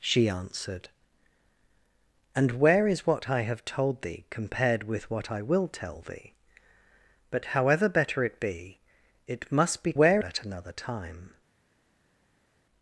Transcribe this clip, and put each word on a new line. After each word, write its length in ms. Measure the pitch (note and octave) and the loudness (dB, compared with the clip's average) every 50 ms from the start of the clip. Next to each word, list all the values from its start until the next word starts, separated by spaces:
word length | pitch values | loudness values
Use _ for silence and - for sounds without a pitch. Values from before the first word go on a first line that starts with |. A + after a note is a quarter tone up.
| - | -2
She 240 | - - B2+ A#2 | 2 4 4 4
answered, 600 | G#2+ F#2 F2+ F#2 F#2+ - - - - F#2+ F2+ - - _ _ _ _ _ _ _ _ _ _ _ _ _ _ _ _ _ _ _ _ _ _ _ _ _ _ _ _ _ | 4 2 -2 -6 -8 -10 -10 -10 -8 -10 -10 -12 -18 _ _ _ _ _ _ _ _ _ _ _ _ _ _ _ _ _ _ _ _ _ _ _ _ _ _ _ _ _
"And 180 | C3 C3+ B2+ A#2 B2+ | 2 2 2 4 6
where 280 | C#3+ D#3 F3 G3+ G#3+ | 6 6 6 6 4
is 180 | G#3 F#3 D#3 - | 2 0 0 2
what 240 | E3 D#3 - - A#2+ | 0 0 0 0 -2
I 140 | C3+ B2 A2+ | -2 0 0
have 200 | G#2+ A#2+ - _ | -2 -6 -6 _
told 380 | - - - C3+ C#3 B2+ B2+ | -8 -2 0 0 0 0 -2
thee 240 | - F2 E2 - - _ | -6 -8 -8 -10 -14 _
compared 500 | - A2+ G#2+ G2 - - B2+ B2 A#2 G#2+ | -8 -8 -8 -6 -2 0 2 2 2 0
with 300 | G#2+ G#2+ A2 G#2 - - | -2 -4 -6 -6 -4 -6
what 180 | A2+ A2 G2 - | -6 -6 -6 -6
I 140 | A2+ G#2 G#2 | -6 -6 -2
will 240 | A#2+ E3+ G3 F#3 | 0 0 0 0
tell 340 | D#3+ - - - F2 D2 - | -2 -6 -10 -12 -12 -12 -12
thee?; 320 | - - - - - - _ _ _ _ _ _ _ _ _ _ _ _ _ _ _ _ _ _ _ _ | -14 -14 -14 -14 -16 -20 _ _ _ _ _ _ _ _ _ _ _ _ _ _ _ _ _ _ _ _
but 160 | - B2 - | -6 -6 -4
however 420 | - - C#3+ B2+ C3+ D3 E3 G#3+ | 0 0 2 4 4 4 4 4
better 360 | G#3 F3+ E3 C#3+ - - C3+ B2 | 2 2 2 0 0 0 0 0
it 160 | A2 - _ | 0 -2 _
be, 400 | - G#2 F2+ E2 F2 F#2+ G2 _ _ _ _ _ _ _ _ _ _ | -4 -4 -4 -6 -12 -16 -20 _ _ _ _ _ _ _ _ _ _
it 240 | - B2 A#2 - - | -10 -8 -8 -6 -2
must 320 | C#3 C#3+ E3+ E3+ - - - | 2 2 2 2 0 -4 -4
be 100 | F3 D3+ | -2 4
where 280 | C#3 D3+ E3 F#3+ G#3 - | 6 6 6 6 4 0
at 200 | D#3+ - - - | -4 -8 -8 -8
another 280 | G2+ F#2+ F2+ F2 F2 | -8 -10 -10 -12 -12
time." 640 | - - - - A#2+ G#2+ F2+ E2 E2+ E2+ F2+ - - _ _ _ _ _ _ _ _ _ _ _ _ _ _ _ _ _ _ _ _ _ _ _ _ _ _ _ _ _ | -14 -10 -8 -6 -6 -6 -8 -10 -12 -14 -18 -20 -20 _ _ _ _ _ _ _ _ _ _ _ _ _ _ _ _ _ _ _ _ _ _ _ _ _ _ _ _ _